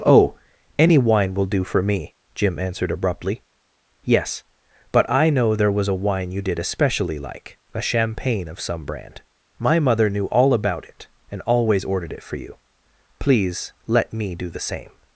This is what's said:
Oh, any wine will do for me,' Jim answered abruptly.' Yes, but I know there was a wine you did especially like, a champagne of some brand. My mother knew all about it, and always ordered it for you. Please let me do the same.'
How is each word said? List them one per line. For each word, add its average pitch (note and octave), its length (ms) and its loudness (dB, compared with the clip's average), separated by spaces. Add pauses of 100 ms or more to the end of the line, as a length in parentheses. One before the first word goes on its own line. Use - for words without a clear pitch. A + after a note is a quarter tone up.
Oh, A#2+ 300 6 (440)
any E3 180 6
wine G#2+ 380 2
will G2 100 2
do F#2+ 180 0
for F#2 200 0
me,' G2 320 -2 (180)
Jim F#2 240 -2
answered F2+ 320 -4
abruptly.' F#2 540 -4 (600)
Yes, A2 400 0 (480)
but - 160 2
I C#3+ 220 2
know A#2+ 260 2
there G#2 160 2
was G2+ 160 0
a G2 60 0
wine F#2+ 380 -2
you F#2+ 100 -4
did F#2+ 160 -2
especially F2 640 -2
like, - 400 -14 (160)
a - 80 -4
champagne A2+ 640 -2
of D#2+ 120 -12
some E2 240 -6
brand. C#2 380 -10 (380)
My C3+ 200 2
mother A2+ 300 2
knew G2+ 200 -2
all C3 260 4
about G2+ 300 -2
it, - 220 -20 (220)
and G2+ 120 -8
always A2+ 440 2
ordered F2 280 -4
it - 100 -12
for - 140 -10
you. B1 200 -12 (600)
Please G2+ 540 0 (120)
let A2+ 260 0
me G#2+ 220 -6
do F2+ 160 -8
the F2 100 -10
same.' - 300 -10 (260)